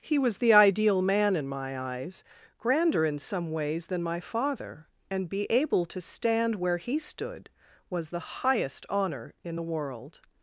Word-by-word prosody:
He 305 - 0
was 250 -7 +1
the 235 -2 +6
ideal 210 -1 +7
man 200 +1 +3
in 150 -5 -2
my 135 -1 -5
eyes, 130 +8 -7 0.3
grander 275 - +3
in 150 -2 -1
some 170 +2 -4
ways 160 +1 -2
than 180 -2 -2
my 170 0 -2
father, 230 - -4 0.2
and 190 -2 -3
be 200 +3 -2
able 240 - +3
to 185 +2 -8
stand 230 +4 0
where 180 -2 0
he 240 - -2
stood - - -7 0.4
was 170 -4 -4
the 175 +1 -7
highest 255 - +1
honor 190 -12 -2
in 170 -1 -6
the 170 - -4
world. 150 -7 -6
185 Hz, 175 wpm, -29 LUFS, 160-225 Hz, 0.4 s, ideal